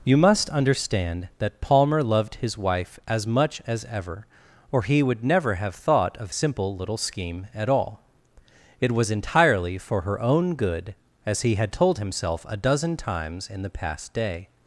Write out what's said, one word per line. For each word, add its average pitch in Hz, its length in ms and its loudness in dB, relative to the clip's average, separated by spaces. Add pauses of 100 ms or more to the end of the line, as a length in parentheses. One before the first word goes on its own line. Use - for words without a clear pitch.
You 131 140 6
must 196 320 6
understand 95 760 0 (100)
that - 240 -4
Palmer 143 400 4
loved 110 340 0
his - 220 -6
wife 92 500 -2
as 110 200 -2
much 135 400 0
as 117 240 -4
ever, 95 340 -8 (460)
or 127 100 0
he 143 220 2
would 120 200 0
never 139 320 2
have 95 200 -4
thought 117 420 2
of 104 140 -10
simple 101 440 -2
little 92 220 -6
scheme 90 560 -6
at 107 160 -4
all. 123 320 0 (760)
It 123 120 2
was 113 180 2
entirely 104 680 2
for 98 240 -2
her 101 180 -4
own 160 360 2
good, 90 380 -2 (320)
as 104 160 -2
he 117 120 2
had 104 180 0
told 180 260 2
himself 92 500 -4
a 110 80 -6
dozen 143 420 0
times 85 500 -6
in 98 140 -8
the 98 80 -6
past - 420 -8
day. 95 380 -6 (160)